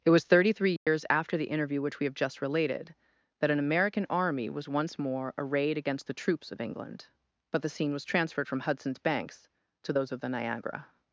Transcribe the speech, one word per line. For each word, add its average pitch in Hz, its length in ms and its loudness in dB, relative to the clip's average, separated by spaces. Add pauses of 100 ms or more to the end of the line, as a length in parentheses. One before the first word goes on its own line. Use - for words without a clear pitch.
It - 60 6
was 165 140 8
thirty 185 280 8
three 196 220 2
years 156 380 0
after 156 260 2
the 156 140 -2
interview 143 280 0
which 143 200 -4
we 147 60 0
have 135 100 -4
just - 260 -4
related 147 540 -2 (440)
that 147 120 2
an 147 80 2
American 180 500 0
army 156 400 0
was 143 180 -8
once 151 300 -2
more 131 400 -4
arrayed 143 400 0
against 139 300 -2
the 139 60 -6
troops - 380 -2
of - 80 -12
England; - 500 -8 (420)
but 156 100 0
the 156 80 -2
scene 147 240 -2
was 143 100 -4
transferred 160 440 0
from 131 140 -2
Hudson's 135 360 -2
banks 123 500 -4 (360)
to 156 100 -4
those 135 220 0
of 123 80 -8
the 131 80 -4
Niagara. 117 580 -6 (260)